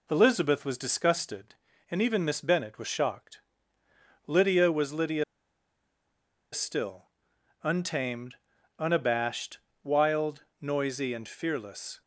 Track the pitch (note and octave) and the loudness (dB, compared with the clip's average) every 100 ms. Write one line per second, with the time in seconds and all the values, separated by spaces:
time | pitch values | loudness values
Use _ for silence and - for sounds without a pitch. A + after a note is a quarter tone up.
0 | _ D#3 B3 A3+ D3 C#3+ C#3 B2+ B2+ - | _ 6 6 6 0 0 0 -6 -6 0
1 | F3 E3+ - G2 G2+ - _ _ _ F3 | 2 0 -4 -12 -14 -20 _ _ _ -2
2 | A#3 A3 D#3+ C#3+ C#3+ F3 A2 - A2+ - | 0 0 -2 -2 2 2 0 -10 -8 -2
3 | C3+ F2 _ - _ _ _ _ _ _ | -2 -2 _ -20 _ _ _ _ _ _
4 | _ _ - D#3+ G3 F3+ F3 D3+ C#3+ D3+ | _ _ 0 2 4 4 4 4 -2 -2
5 | D#3+ D#3 D3 _ _ _ _ _ _ _ | -2 -2 -4 _ _ _ _ _ _ _
6 | _ _ _ _ _ - - D3+ G#2 F#2 | _ _ _ _ _ -10 -4 -4 -4 -8
7 | _ _ _ _ _ _ D#3 F3+ F3 D#3 | _ _ _ _ _ _ -2 -2 -2 -2
8 | B2+ A#2+ B2 - _ _ _ - D3+ C3 | -2 -6 -10 -16 _ _ _ -6 0 2
9 | A#2+ A#2 A#2+ - - - _ _ C#3+ D3 | 2 2 0 -4 -10 -16 _ _ 0 4
10 | D3+ D#3 D#3 D3 _ _ C#3+ C#3+ C#3 B2+ | 4 2 -2 -6 _ _ -4 -2 -2 -2
11 | C3 A#2 A2 - E3 C#3+ G#2 F#2+ - - | -4 -4 -8 -6 -4 -4 -6 -14 -14 -16